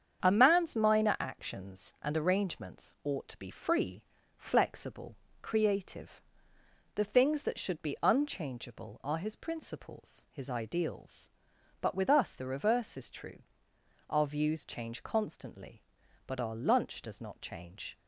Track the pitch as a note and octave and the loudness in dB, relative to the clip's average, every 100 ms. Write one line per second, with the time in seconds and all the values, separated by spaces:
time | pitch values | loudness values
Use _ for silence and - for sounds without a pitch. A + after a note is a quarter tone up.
0 | _ _ F#3 G3+ C4+ F4 E4+ A3+ G#3+ G#3+ | _ _ 2 6 8 6 2 2 4 4
1 | G#3+ - C3 - - G3 C3+ F#2 - _ | 2 0 -4 -6 -8 -8 -10 -8 -10 _
2 | - D3+ D#3+ G3 F#3+ - F#2 - - _ | -2 0 2 2 0 -4 -10 -10 -14 _
3 | C#3+ C#3 - - F#3 - - D#4+ E3+ F#3 | -2 -2 -4 -12 -12 -6 0 0 0 -6
4 | _ _ _ _ - A#3+ - - C3+ - | _ _ _ _ 2 2 4 -2 -6 -8
5 | - - _ - - A3 G#3 G3+ - - | -12 -14 _ -16 -2 2 4 2 -4 -10
6 | D#3 - _ - _ - _ _ _ - | -12 -18 _ -20 _ -20 _ _ _ -2
7 | G#3 B3 C#4 D4+ - - - D#3+ D3+ - | 4 6 6 2 -2 -2 -4 -4 -4 2
8 | F3 B3 D4 - D3 A#2+ - A2 G#2 G#2 | 4 4 0 -4 -6 -6 -10 -10 -12 -8
9 | C3+ D#3+ G3+ - - E4 - - - - | -4 -4 -4 -6 -6 -6 -6 -6 -10 -14
10 | - - - - C3 A#2+ A2+ F3 D#3 G2 | -10 -10 -10 -8 -4 -4 -2 0 0 -4
11 | G1+ - - _ _ _ _ _ - F3+ | -8 -8 -8 _ _ _ _ _ -2 0
12 | F#3 F3 - - C3 C3+ G#3 A#3+ A3+ - | 4 6 4 -4 -4 0 2 2 0 -4
13 | - - - - _ _ _ _ _ _ | -4 -6 -12 -14 _ _ _ _ _ _
14 | - D3+ D3 D3 D3+ D#3+ - - A#2 A#2 | -2 2 2 2 2 2 -2 -4 -6 -8
15 | - A3 G#3 - - G#2+ F#2+ A2+ _ _ | 0 0 0 -6 -10 -12 -16 -16 _ _
16 | _ _ - C3 A2+ A2+ C#3 B3 - - | _ _ -8 -4 -2 0 4 4 2 -8
17 | A2 G2+ A2 - - F2+ F2 F#2+ - - | -8 -8 -10 -10 -10 -10 -12 -12 -12 -12